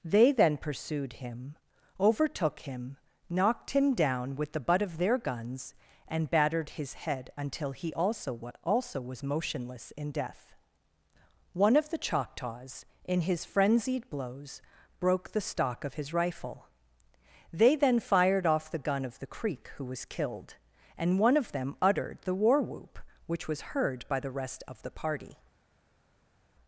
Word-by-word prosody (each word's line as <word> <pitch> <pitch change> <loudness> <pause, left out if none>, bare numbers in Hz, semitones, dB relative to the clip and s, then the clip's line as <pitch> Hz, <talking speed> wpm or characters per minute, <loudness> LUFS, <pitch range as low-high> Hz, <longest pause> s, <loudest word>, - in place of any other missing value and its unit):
They 210 - +7
then 170 - +5
pursued 145 -2 -5
him, 125 +4 -10 0.4
overtook 210 - +3
him, 130 -1 -8 0.3
knocked 190 +7 +1
him 275 0 +4
down 135 - 0
with 150 +1 -4
the 155 - -1
butt 175 - +3
of 180 -6 -3
their 195 +9 +3
guns, 125 - -6 0.3
and 160 -2 -2
battered 155 0 +3
his 145 -4 -6
head 135 -5 -5
until 145 0 -4
he 160 +4 -6
also 165 - -1 0.2
also 210 - 0
was 125 0 -9
motionless 140 -4 -4
in 150 0 -6
death. - - -6 1.0
One 205 +7 +6
of 300 0 +4
the 325 0 -3
Choctaws, 125 +1 -4 0.2
in 180 0 +1
his 175 0 -1
frenzied 235 +5 +3
blows, 135 - -8 0.4
broke 185 +1 +1
the 215 - 0
stock 125 -9 -2
of 140 -2 -5
his 150 0 -6
rifle. 170 0 -2 0.9
They 235 - +7
then 265 -5 +5
fired 190 -3 +4
off 155 0 +2
the 165 - -3
gun 140 -1 -2
of 120 -2 -10
the 135 - -9
Creek 185 - -5
who 140 - -6
was 130 0 -7
killed, - - -5 0.4
and 180 +3 +2
one 240 +7 +7
of 275 -7 0
them 135 0 -4
uttered 195 +2 +2
the 185 -1 -1
war 230 +9 +5
whoop - - -8 0.3
which 170 0 -4
was 155 -2 -3
heard 135 - -2
by 135 -2 +1
the 135 0 -6
rest 130 -1 -6
of 125 -4 -13
the - - -8
party. 155 -2 -6
155 Hz, 155 wpm, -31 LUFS, 135-195 Hz, 1.0 s, They